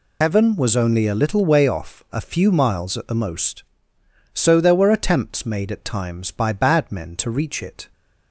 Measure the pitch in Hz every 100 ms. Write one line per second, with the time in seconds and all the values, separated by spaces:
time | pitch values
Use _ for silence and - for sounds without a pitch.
0 | _ _ 160 196 226 196 123 120 117 113
1 | 107 104 147 208 180 147 139 80 - -
2 | _ - - 165 202 170 127 92 92 113
3 | - 113 101 82 - - _ _ _ _
4 | _ _ _ - - 165 175 180 196 214
5 | - 165 - - 117 107 98 104 - 107
6 | 90 87 92 - 110 101 131 160 - 95
7 | 82 90 120 117 156 - 95 - - _
8 | _ _ _